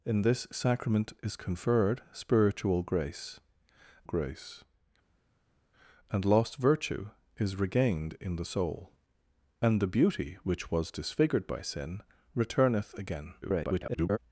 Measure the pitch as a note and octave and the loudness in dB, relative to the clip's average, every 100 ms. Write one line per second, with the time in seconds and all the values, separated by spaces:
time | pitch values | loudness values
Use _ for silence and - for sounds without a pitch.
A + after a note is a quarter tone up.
0 | - G#2+ G#2+ B2 - - B2+ A#2+ - G#2+ | 0 2 4 2 -4 -2 0 0 2 0
1 | G#2+ - A2 - - F2 - A#2+ G2 A#2+ | 0 -6 -8 -6 -6 -4 2 4 4 0
2 | - - - A#2 G#2 - G2+ F2+ F2 F2+ | -8 -16 2 4 4 2 0 0 2 -2
3 | D2 - - - _ _ _ _ - - | -2 -8 -16 -18 _ _ _ _ -20 -20
4 | - E2+ C#2 D2 - - _ _ _ _ | -4 -2 -2 -8 -16 -20 _ _ _ _
5 | _ _ _ _ _ _ _ _ - _ | _ _ _ _ _ _ _ _ -20 _
6 | _ G2+ G2 G#2 A#2 - B2+ D3+ - - | _ 0 4 4 4 0 2 2 0 -6
7 | G#2 - _ - G#2 F#2+ F#2+ B2 B2+ E2 | -8 -14 _ -4 -4 0 0 2 2 0
8 | D#2 - F#2+ E2+ E2 G2+ E2+ E2 - _ | -4 -6 -6 -6 -4 -2 -2 -4 -12 _
9 | _ _ _ _ _ _ A#2 A2 G2 G#2+ | _ _ _ _ _ _ 2 4 2 4
10 | F#3+ - D2 E2+ F#2+ F2 - E2 E2 - | 2 2 -8 -6 -2 -2 0 -2 -2 -6
11 | - - D#3 A#2+ - B1 - D#2+ C#2+ F#2+ | -6 0 2 2 -2 -8 -6 -8 -8 -10
12 | - _ _ B2 A2+ - C3 A2 - - | -14 _ _ -4 -2 2 4 2 -4 -10
13 | F#2+ D#2 D2+ - - F2+ D2 F2+ - D#2+ | -8 -8 -8 -12 -2 -2 0 -2 -2 -2
14 | E3+ G#3 _ | -2 -2 _